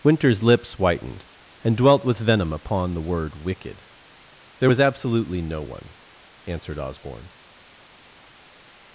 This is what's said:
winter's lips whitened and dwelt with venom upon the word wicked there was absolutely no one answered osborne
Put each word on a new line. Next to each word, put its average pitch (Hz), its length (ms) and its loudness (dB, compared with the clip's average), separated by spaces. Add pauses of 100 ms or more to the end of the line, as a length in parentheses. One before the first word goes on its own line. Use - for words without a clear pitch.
winter's 143 380 4
lips 117 320 4
whitened 85 540 -2 (360)
and 113 140 0
dwelt 135 260 6
with 123 140 0
venom 107 340 2
upon 90 440 -4
the 82 60 -4
word 80 340 -4
wicked 85 480 -10 (760)
there 131 140 4
was 127 120 4
absolutely 117 640 0
no 80 220 -6
one 60 320 -14 (520)
answered 80 320 -8
osborne 67 520 -12 (1700)